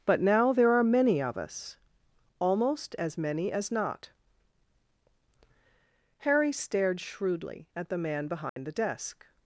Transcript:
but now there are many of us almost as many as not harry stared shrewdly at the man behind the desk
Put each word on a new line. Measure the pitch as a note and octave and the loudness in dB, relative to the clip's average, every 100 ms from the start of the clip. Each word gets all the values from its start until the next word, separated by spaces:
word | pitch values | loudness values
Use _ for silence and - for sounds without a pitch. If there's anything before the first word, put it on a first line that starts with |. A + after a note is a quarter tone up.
but | - F3 | 2 2
now | F#3+ G#3+ B3 | 4 4 4
there | B3+ A#3+ | 4 6
are | A#3+ | 6
many | A#3 B3 B3+ D#3 | 4 4 4 2
of | C3 F#2+ | 0 -4
us | D#2+ - - - _ _ _ _ _ _ | -8 -10 -16 -20 _ _ _ _ _ _
almost | F3+ G3+ B3 D4 - - | 0 2 0 -2 -8 -6
as | E3+ D#3+ | -6 -4
many | D3+ D3+ F#3 | -4 -2 -2
as | G3+ G3+ | -4 -4
not | A3+ F3+ - - _ _ _ _ _ _ _ _ _ _ _ _ _ _ _ _ _ _ _ _ _ | -4 -4 -6 -16 _ _ _ _ _ _ _ _ _ _ _ _ _ _ _ _ _ _ _ _ _
harry | C#4+ D4 D4 | 2 2 2
stared | C#4 - G3 F#3+ F3+ | -2 -2 0 0 0
shrewdly | - - F#3+ E3+ D#3 - D#3 | -8 -6 -4 -2 -6 -12 -12
at | E3+ E3+ | -12 -6
the | F3+ | -4
man | E3 D3 D3 | -2 -4 -4
behind | E3 D3 - | -6 -8 -8
the | C3+ | -8
desk | D#3 G#3+ A#2 - - - _ | -4 -4 -4 -12 -14 -20 _